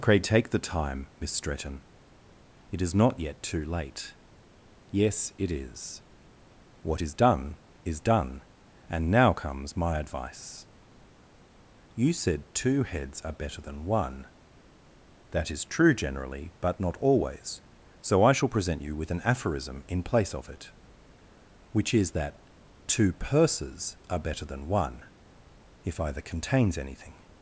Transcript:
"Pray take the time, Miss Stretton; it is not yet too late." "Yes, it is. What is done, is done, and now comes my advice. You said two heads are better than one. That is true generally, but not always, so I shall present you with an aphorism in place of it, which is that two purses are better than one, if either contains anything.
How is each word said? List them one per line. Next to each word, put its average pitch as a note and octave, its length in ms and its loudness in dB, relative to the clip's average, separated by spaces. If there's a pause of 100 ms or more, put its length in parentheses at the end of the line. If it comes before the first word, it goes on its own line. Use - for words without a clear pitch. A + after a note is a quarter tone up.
"Pray G#2 180 8
take A2 300 4
the A2 100 2
time, C#2 600 -4
Miss - 120 -6
Stretton; C#2 520 -6 (880)
it F2+ 100 -4
is F2 140 -2
not A2 240 6
yet D2+ 240 -6
too D#2+ 200 -4
late." D2+ 520 -6 (720)
"Yes, G#2 480 0
it F#2+ 140 -2
is. - 500 -8 (800)
What D#2+ 220 -2
is D#2 120 -4
done, D#2 440 2 (260)
is D#2+ 160 -4
done, C#2 440 2 (460)
and E2 220 0
now A2+ 220 8
comes C#2 420 -6
my E2+ 240 0
advice. - 680 -10 (1300)
You C3+ 180 4
said D2+ 420 -2
two C3+ 300 2
heads C#2+ 380 -8
are D#2+ 200 -8
better D2 180 -8
than D2 260 -10
one. C2+ 420 -2 (1000)
That E2 200 -2
is C#2+ 140 -6
true D#3+ 280 6
generally, C2+ 680 -6
but F2+ 180 0
not F2+ 200 -2
always, G#2 640 0 (400)
so G2 220 4
I B2 80 8
shall C3 240 0
present E2+ 260 0
you D2 140 -6
with D#2 160 -6
an F2 120 -2
aphorism C#2 680 -2
in F2+ 160 -2
place A2 280 2
of C#2 160 -10
it, - 220 -16 (1000)
which G#2 200 2
is G2+ 200 4
that D2 360 -4 (380)
two G2 260 4
purses - 840 0 (120)
are F2 100 -2
better D#2 260 -6
than C#2 220 -10
one, D2+ 380 0 (800)
if - 160 -6
either C#2+ 220 -4
contains F#2+ 560 0
anything. C2+ 380 -12 (260)